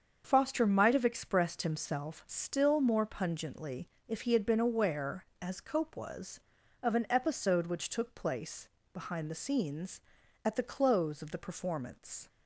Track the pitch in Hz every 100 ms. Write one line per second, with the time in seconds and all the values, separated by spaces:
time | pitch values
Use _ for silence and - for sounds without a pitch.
0 | _ _ - 269 262 - 220 196 214 254
1 | 240 - - 190 170 - 165 156 - 143
2 | 147 - - - - 269 285 302 254 220
3 | 214 - 180 160 156 - 151 131 170 _
4 | - 220 240 233 208 220 233 226 202 147
5 | 139 185 - _ 180 185 - 302 311 -
6 | 107 - 190 - _ _ _ _ 247 226
7 | 226 254 311 - 202 180 170 175 - -
8 | 233 - 170 127 160 - - _ _ 185
9 | - 170 151 160 - 277 160 147 185 -
10 | _ _ _ _ 226 233 240 - 269 214
11 | 156 147 151 170 - - 180 156 120 -
12 | - - - _